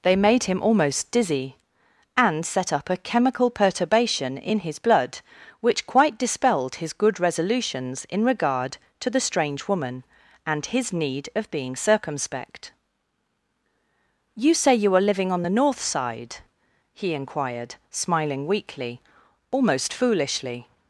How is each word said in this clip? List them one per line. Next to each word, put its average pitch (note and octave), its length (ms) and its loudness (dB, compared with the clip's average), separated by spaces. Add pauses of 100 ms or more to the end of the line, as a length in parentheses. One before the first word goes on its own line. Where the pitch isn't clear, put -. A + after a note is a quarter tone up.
They F#3 120 4
made G#3+ 300 4
him F#3 160 -2
almost F#3 500 2
dizzy, D3 460 -2 (600)
and E3+ 280 2
set - 280 -2
up D3 160 -4
a F#3 80 0
chemical B3 520 0
perturbation F#3+ 880 0
in G3+ 220 -2
his E3 200 -6
blood D3+ 400 2 (400)
which - 280 0
quite C#4 300 4
dispelled G#3 580 0
his D#3+ 180 -8
good G#3 260 2
resolutions E3 880 -2
in G#3 200 -2
regard C#3 520 0 (220)
to - 100 -4
the A#3+ 100 0
strange D3 480 -2
woman B2+ 360 -4 (420)
and D3+ 220 -2
his A#3+ 240 -2
need C#3+ 440 -4
of G#3+ 160 -4
being C3 240 -6
circumspect. - 960 -4 (1600)
"You C#4 180 2
say D4 200 4
you G3+ 220 4
are G3 140 4
living F#3+ 240 0
on F3 100 -2
the F3+ 160 0
North C4+ 240 2
Side?" A#2+ 560 -6 (560)
he F3+ 200 -4
inquired, C3+ 600 -6 (140)
smiling D3+ 560 0
weakly, C3+ 560 -4 (480)
almost G3 460 2
foolishly. C#3 760 -2 (220)